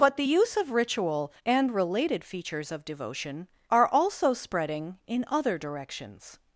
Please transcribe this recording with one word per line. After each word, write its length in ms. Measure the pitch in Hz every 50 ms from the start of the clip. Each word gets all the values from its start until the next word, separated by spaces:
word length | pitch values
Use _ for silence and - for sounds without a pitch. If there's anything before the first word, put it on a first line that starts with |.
But 160 | 294 277 277
the 80 | -
use 360 | 285 262 302 349 453 466 -
of 160 | 415 381 277
ritual 600 | 226 233 233 - - 226 190 165 151 147 147 139 _ -
and 300 | _ 233 247 262 269 254
related 500 | 233 196 185 170 180 220 294 320 262 175
features 480 | - - - 180 165 - 165 151 151 -
of 140 | 165 147 147
devotion 600 | - 151 143 131 107 131 - - 151 139 151 180 _ _ _ _ _
are 160 | 226 233 240
also 480 | - - 277 339 403 - - 359 277 247
spreading 640 | - - - - 175 156 151 156 151 156 170 185 _ _
in 180 | - 233 247 240
other 300 | - 277 302 285 254 185
directions. 800 | 156 151 147 147 143 147 - - - 135 101 101 - - - - _ _ _ _